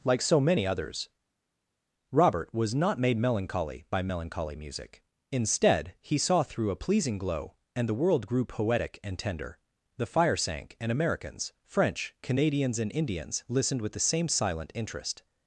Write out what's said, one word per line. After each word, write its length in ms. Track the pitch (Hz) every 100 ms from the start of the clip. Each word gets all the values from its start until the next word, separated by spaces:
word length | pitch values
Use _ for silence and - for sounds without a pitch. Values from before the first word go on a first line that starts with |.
Like 180 | 131 127
so 180 | - 160
many 260 | 139 180
others, 440 | 95 92 78 - - _ _ _ _ _ _ _ _ _ _
Robert 420 | 135 175 90 -
was 220 | 113 113 127
not 240 | 180 156
made 180 | 127 117
melancholy 680 | 123 110 92 92 78 64 -
by 140 | 95
melancholy 520 | 92 90 82 - 78 73
music. 480 | 76 69 - - _ _ _
Instead, 640 | 131 107 - 214 90 - _
he 160 | - 147
saw 280 | - 180
through 260 | 143 - 107
a 60 | 90
pleasing 420 | - 214 143 101
glow 380 | 95 80 - _ _ -
and 140 | 117
the 40 |
world 340 | 107 175 156 98
grew 180 | 127
poetic 560 | 117 - 107 120 78 -
and 160 | 101 92
tender. 420 | 107 82 62 - _ _ _ -
The 100 | 117
fire 300 | 160 165 95
sank 400 | - 76 - -
and 140 | 113
Americans, 640 | 123 165 92 80 - - _
French, 520 | _ - 147 - - _
Canadians 580 | - 123 156 143 135 113
and 120 | 104
Indians 520 | 151 147 87 - - -
listened 320 | 123 131 135
with 140 | 104
the 60 | -
same 280 | - 165 165
silent 440 | - 104 82 78
interest. 480 | 117 110 - - - _ _